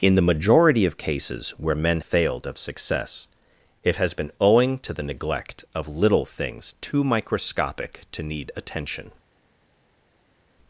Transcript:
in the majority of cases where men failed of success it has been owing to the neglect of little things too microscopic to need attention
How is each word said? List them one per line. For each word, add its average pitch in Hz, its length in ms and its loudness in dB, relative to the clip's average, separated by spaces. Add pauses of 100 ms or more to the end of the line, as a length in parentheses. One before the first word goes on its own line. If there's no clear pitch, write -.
in 95 140 6
the 90 120 6
majority 113 580 4
of 82 120 -2
cases 69 640 -4
where 76 160 0
men 82 260 0
failed 78 480 0
of 67 100 -8
success - 720 -4 (540)
it 87 140 2
has 92 180 0
been 73 260 -6
owing 123 380 6
to - 160 -10
the 73 80 -6
neglect 71 720 -6
of 76 220 -6
little 92 280 4
things 62 560 -8
too 143 240 0
microscopic - 1040 -4
to - 120 -8
need 76 340 -8
attention - 560 -8 (1600)